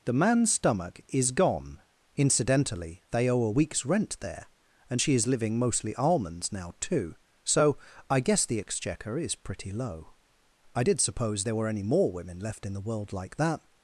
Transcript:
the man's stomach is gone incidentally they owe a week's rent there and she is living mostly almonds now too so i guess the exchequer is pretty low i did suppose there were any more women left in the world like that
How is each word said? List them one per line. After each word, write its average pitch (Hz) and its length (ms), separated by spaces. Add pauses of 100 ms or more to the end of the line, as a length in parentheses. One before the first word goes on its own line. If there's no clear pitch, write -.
the 127 80
man's 220 380
stomach 95 580
is 127 220
gone 92 480 (360)
incidentally 127 960
they 120 180
owe 123 140
a 110 80
week's 117 360
rent 185 360
there - 260 (420)
and 127 140
she 143 140
is 120 120
living 117 320
mostly 117 360
almonds 113 580
now 90 280
too 101 360 (260)
so 151 360 (320)
i 135 100
guess 208 240
the 117 140
exchequer 107 580
is 151 180
pretty - 380
low 101 400 (640)
i 123 80
did 151 180
suppose 107 460
there 113 100
were 110 140
any 107 140
more 135 280
women 87 300
left 107 260
in 98 60
the 98 80
world 107 320
like 95 240
that 160 240 (220)